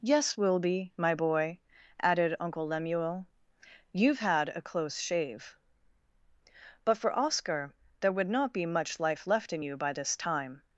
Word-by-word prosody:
"Yes, 290 +4 +4
Wilby, 185 -2 +1
my 165 -1 +3
boy," 160 +1 0 0.4
added 175 -2 +4
Uncle 170 -2 -4
Lemuel, 165 +3 -2 0.6
"you've 255 +10 +4
had 170 -9 +2
a 170 - -8
close 160 -3 -4
shave. 170 -4 -3 1.3
But 225 -1 +4
for 220 0 0
Oscar 175 - 0 0.2
there 195 - +4
would 195 0 0
not 260 +3 +1
be 185 -6 -2
much 165 -1 -2
life 160 0 -1
left 215 -2 +1
in 160 -2 -3
you 140 -1 -6
by 145 +1 -1
this 140 -1 -1
time." 145 -4 -4
170 Hz, 150 wpm, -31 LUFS, 160-195 Hz, 1.3 s, Yes